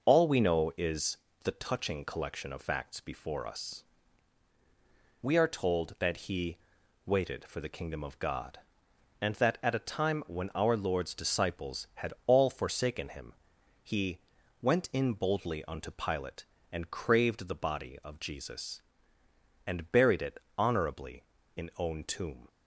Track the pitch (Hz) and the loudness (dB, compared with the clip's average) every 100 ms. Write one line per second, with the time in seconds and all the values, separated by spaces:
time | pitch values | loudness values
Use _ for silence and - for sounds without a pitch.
0 | - 147 165 135 98 82 80 - 85 78 | 8 8 8 6 6 4 2 0 -2 0
1 | - - _ _ - - - 127 - 76 | -4 -6 _ _ -4 -4 -6 -4 -4 -6
2 | 71 82 71 - 71 65 - 71 - - | -6 -6 -6 -6 -10 -8 -4 -4 -4 -12
3 | - 69 80 73 57 55 - - _ _ | -12 -10 -6 -4 -6 -8 -12 -12 _ _
4 | _ _ _ _ _ _ _ _ _ _ | _ _ _ _ _ _ _ _ _ _
5 | _ _ 127 165 165 - 92 85 82 - | _ _ 0 2 2 2 2 2 -2 -2
6 | 90 85 - 92 87 - _ _ _ _ | -2 -2 -4 -2 -2 -6 _ _ _ _
7 | - 98 85 65 - 82 73 - 85 76 | 2 2 2 -8 -10 -8 -8 -8 -6 -6
8 | 71 - 78 67 65 - _ _ _ _ | -8 -4 -4 -4 -8 -16 _ _ _ _
9 | _ _ 104 107 113 - 123 113 - - | _ _ -2 2 2 2 -2 -2 -6 -2
10 | 156 151 - 87 95 - 110 117 98 92 | 0 -2 -4 -4 -4 2 2 4 2 0
11 | 87 - 82 - 95 - 69 65 - - | -2 -6 -4 0 0 -2 -10 -8 -12 -10
12 | - - - 131 135 - 90 - 123 - | -10 -4 6 6 6 0 -4 0 -2 -2
13 | 71 67 58 - _ _ _ _ - 107 | -8 -12 -16 -20 _ _ _ _ -4 -2
14 | 92 87 _ _ _ _ 120 175 - 135 | -2 -4 _ _ _ _ 2 2 0 0
15 | 135 101 95 98 87 78 - 80 - - | 0 2 2 2 0 -6 -6 -8 -8 -6
16 | - 78 69 - - _ _ 87 82 - | -2 -2 -4 -12 -20 _ _ -8 -6 -6
17 | - 117 120 104 90 90 80 76 64 69 | 2 4 4 -2 -8 -4 -4 -4 -8 -12
18 | 76 76 - 71 - 60 - - _ _ | -14 -10 -10 -8 -10 -10 -12 -12 _ _
19 | _ _ _ _ _ _ - 90 82 120 | _ _ _ _ _ _ -6 -6 4 6
20 | 127 87 71 - _ - 113 113 78 69 | 6 4 -2 -10 _ 0 2 2 0 -4
21 | 67 60 _ _ _ - 82 - 85 78 | -12 -14 _ _ _ -10 -10 -4 -4 -4
22 | - - 87 64 62 _ | -8 -6 -6 -8 -20 _